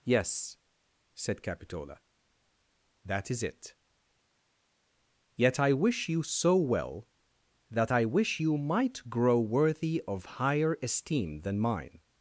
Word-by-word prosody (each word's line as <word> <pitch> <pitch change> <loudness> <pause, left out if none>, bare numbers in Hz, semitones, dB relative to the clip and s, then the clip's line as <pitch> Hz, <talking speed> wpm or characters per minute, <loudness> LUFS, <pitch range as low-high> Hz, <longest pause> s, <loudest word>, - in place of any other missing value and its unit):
"Yes," - - +1 0.6
said - - -5
Capitola; - - -10 1.0
"that 95 0 -4
is 125 -3 -2
it; - - -8 1.6
yet 125 +2 +4
I 140 -1 +4
wish 205 - +1
you 165 0 0
so 175 +4 +4
well 140 -10 -1 0.6
that 115 +2 +1
I 120 -2 +4
wish 175 - +1
you 160 -1 +2
might 220 - -1
grow 120 0 +4
worthy 155 +8 +1
of 100 +2 -8
higher 150 +4 +2
esteem 115 - -2
than 100 +3 -3
mine." 115 -1 -3
135 Hz, 120 wpm, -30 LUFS, 115-160 Hz, 1.6 s, yet